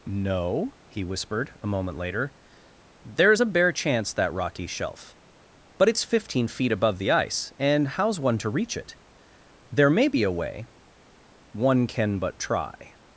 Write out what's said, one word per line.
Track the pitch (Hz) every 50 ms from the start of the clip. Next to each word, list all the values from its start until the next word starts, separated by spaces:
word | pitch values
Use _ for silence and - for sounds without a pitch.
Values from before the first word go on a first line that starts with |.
| _
"No," | 95 98 98 98 98 95 90 87 87 101 139 208 269 - - -
he | - - 107 95
whispered | 87 95 92 - - 107 110 131 - - -
a | -
moment | 104 101 95 95 92 67
later, | 78 90 90 90 110 131 143 - - _ - - - - - - - - - - - -
"there's | 117 107 - 180 202 214 202
a | 247
bare | 220 170 175 180 180
chance | 151 - - 160 131 113 104 - -
that | - 95 87 76
rocky | 92 87 85 - - 90
shelf. | 85 - - 95 71 - - - - - - - - _ - - - - - - - - -
But | 190 214
it's | 220 - -
fifteen | - - 220 - - - 127 117 113
feet | - - 131 120
above | 110 98 117 110 98 90
the | 95 110
ice, | 156 160 80 - - - - - - -
and | 139 143 147 147 147 135
how's | - - 196 226 214 170
one | 135 127 117 107
to | - 110
reach | 107 160 233 - -
it? | - - - - - - - - - - - - - - - - - - -
There | - 127 143 139
may | 156 208 269
be | 302 240 127 104
a | 95
way. | 90 85 80 60 50 - 120 - - - - - _ - - - - - - - - - - -
One | - 104 120 135 131 127 123
can | 117 - - 110 104 101 92
but | 92 87 - -
try." | - - 117 90 76 58 - - - - - - - - -